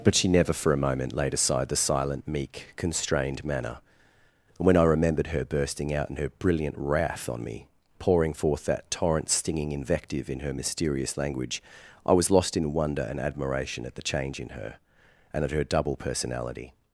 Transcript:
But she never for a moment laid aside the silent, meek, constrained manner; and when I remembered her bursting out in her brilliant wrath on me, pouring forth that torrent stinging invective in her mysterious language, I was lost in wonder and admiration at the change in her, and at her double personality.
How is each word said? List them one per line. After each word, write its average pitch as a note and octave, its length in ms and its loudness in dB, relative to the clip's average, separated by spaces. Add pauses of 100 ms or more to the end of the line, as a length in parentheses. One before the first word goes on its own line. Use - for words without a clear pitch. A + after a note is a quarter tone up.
But G2+ 120 6
she - 120 2
never F2 260 4
for D#2 200 2
a C#2+ 40 2
moment C2 360 -2
laid C2+ 200 -2
aside C2+ 360 0
the C#2+ 60 -2
silent, C#2 520 -2
meek, C#2+ 480 -8
constrained C#2 720 -2
manner; B1 360 -4 (760)
and E2+ 80 -2
when F#2 100 8
I E2+ 80 8
remembered D#2+ 440 4
her C2+ 180 -2
bursting D2 480 -2
out D2 160 -2
in C2+ 60 -8
her C#2+ 140 -4
brilliant D#2 460 0
wrath C#2+ 540 -2
on A#1 140 -4
me, A1+ 240 -10 (320)
pouring E2 340 4
forth D2+ 320 0
that - 240 -2
torrent D#2+ 400 0
stinging D2+ 420 -2
invective C#2+ 560 -2
in C2 120 -6
her C#2 160 -4
mysterious C2+ 640 -2
language, C2 440 -4 (440)
I - 80 6
was F2 160 4
lost F#2 260 6
in D#2 160 0
wonder D2+ 300 0
and C2 180 -6
admiration C2+ 640 -4
at B1 120 -12
the - 60 -10
change C#2 380 -4
in A#1+ 100 -10
her, G#1+ 260 -10 (580)
and D2+ 100 0
at C2+ 60 -2
her D2 140 0
double C#2+ 340 0
personality. B1 760 -6 (220)